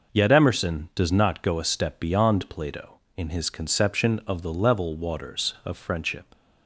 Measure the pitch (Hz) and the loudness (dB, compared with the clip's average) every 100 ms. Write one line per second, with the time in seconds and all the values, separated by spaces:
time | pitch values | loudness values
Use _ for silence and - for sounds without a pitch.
0 | _ 104 104 143 143 - 90 80 80 - | _ 0 6 6 6 4 -2 -4 -6 0
1 | 85 95 104 82 98 82 - - 80 - | 2 4 2 2 -2 -2 -4 -2 -4 -2
2 | 82 95 113 101 - - 76 - - - | -2 2 4 2 -2 -8 -8 -8 -16 -20
3 | _ - 82 85 - - 78 - 104 - | _ -10 -6 -4 -6 -8 -4 0 0 2
4 | 117 110 - 90 85 82 113 104 85 78 | 0 0 -4 -6 -4 0 0 2 -2 -4
5 | 85 78 67 - - - 90 87 - 85 | -6 -6 -8 -6 -6 -6 -10 -10 -6 -4
6 | 82 71 - _ _ _ | -4 -8 -14 _ _ _